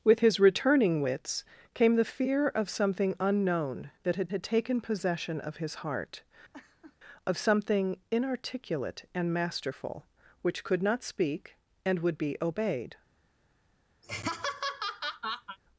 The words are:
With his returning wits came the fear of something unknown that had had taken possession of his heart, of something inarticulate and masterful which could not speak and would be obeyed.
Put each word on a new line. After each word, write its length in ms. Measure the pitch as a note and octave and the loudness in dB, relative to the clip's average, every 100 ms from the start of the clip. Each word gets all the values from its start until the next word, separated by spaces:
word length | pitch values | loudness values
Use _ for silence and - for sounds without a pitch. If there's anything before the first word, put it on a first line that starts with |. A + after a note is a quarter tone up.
With 180 | A3 A3 | 6 6
his 180 | A3+ F#3+ | 6 8
returning 640 | G3 F#3 B3+ D4 G3+ D#3+ | 6 6 4 6 6 4
wits 400 | C#3 B2+ - - - - - | 0 -2 -6 -10 -10 -20 -20
came 200 | - A3+ | 2 4
the 100 | A3+ | 4
fear 420 | A3+ - C4 C#4 D4 | 0 -2 0 2 2
of 240 | - G3+ | 0 -4
something 440 | - G3+ F#3 G3 - | 0 0 2 0 0
unknown 720 | F#3+ G3+ F#3+ F3 C#3+ A#2 C#3 _ | 0 2 2 2 -2 -6 -10 _
that 140 | F3+ | -4
had 160 | F3 E3+ | -2 -2
had 160 | F#3+ | -4
taken 360 | - A3+ A3+ B3 | 0 -2 0 -4
possession 600 | - G3+ F#3 E3+ - D#3+ | -2 -2 0 -2 -4 -6
of 160 | - - | -6 -6
his 200 | D#3 - | -8 -6
heart, 460 | D#3 B2 D2+ - _ - - - - _ D#4 _ - - - | -4 -4 -6 -14 _ -20 -20 -20 -20 _ -20 _ -20 -8 -4
of 120 | F3 | -2
something 600 | - G#3+ G#3 G#3 F#3+ F#3 _ | 2 2 2 0 0 -4 _
inarticulate 960 | A#3 C4+ B3 - B3 - D#3 G#2 - - | -2 -2 -6 -8 -12 -4 -4 -4 -8 -8
and 180 | F3+ E3+ | -4 -2
masterful 760 | E3+ E3+ - F3+ - - - - _ - _ | 0 -2 -4 -6 -6 -10 -10 -16 _ -20 _
which 220 | F3+ - | -4 -4
could 180 | - F#3 | -4 -2
not 200 | G3 B3 | 0 -2
speak 540 | - - D#3+ D#3 - _ _ _ F#3+ | -6 -2 -2 -2 -10 _ _ _ -4
and 140 | F#3 | 0
would 180 | E3+ D#3 | 0 -2
be 180 | D3 - | -4 -2
obeyed. 540 | E3+ E3 A3 C3 F2+ - _ _ _ _ _ _ _ _ _ _ - - D#4+ - C#5 - C#5 C5 G#4 - D4 - A3 A#3 - F#3+ _ | -4 -2 -2 -2 -6 -14 _ _ _ _ _ _ _ _ _ _ -14 -8 -8 -6 -6 -4 -8 -4 -8 -6 -10 -6 -8 -8 -12 -18 _